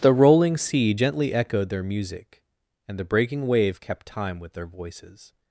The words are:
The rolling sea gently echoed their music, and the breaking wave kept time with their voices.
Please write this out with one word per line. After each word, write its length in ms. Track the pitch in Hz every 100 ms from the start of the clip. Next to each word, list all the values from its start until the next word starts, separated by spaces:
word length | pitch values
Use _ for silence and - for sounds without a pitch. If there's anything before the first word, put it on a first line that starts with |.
The 120 | 135
rolling 440 | 127 139 160 170 165
sea 380 | - 143 110
gently 420 | 104 131 147 139
echoed 360 | 117 117 104 98
their 120 | 98
music, 640 | 95 101 95 90 - _ _ _ _ _ -
and 140 | 98
the 40 |
breaking 440 | 90 107 120 143 131
wave 340 | 120 101 90
kept 240 | - 92
time 340 | - - 98 87
with 140 | 85
their 140 | 87 87
voices. 640 | 92 87 - 87 98 - _ _